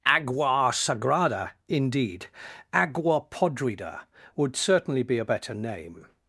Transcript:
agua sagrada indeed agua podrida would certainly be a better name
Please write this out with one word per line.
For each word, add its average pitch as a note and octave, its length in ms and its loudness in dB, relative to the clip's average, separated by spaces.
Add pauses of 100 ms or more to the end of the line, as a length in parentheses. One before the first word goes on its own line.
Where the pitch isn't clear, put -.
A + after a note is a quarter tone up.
agua C3+ 680 2
sagrada B2+ 760 0 (160)
indeed C3 600 -2 (460)
agua E3 480 2
podrida A#2+ 800 -2 (340)
would C#3+ 200 0
certainly E3 480 2
be B2+ 140 0
a A2+ 80 -2
better A2 280 -2
name F#2+ 520 -8 (220)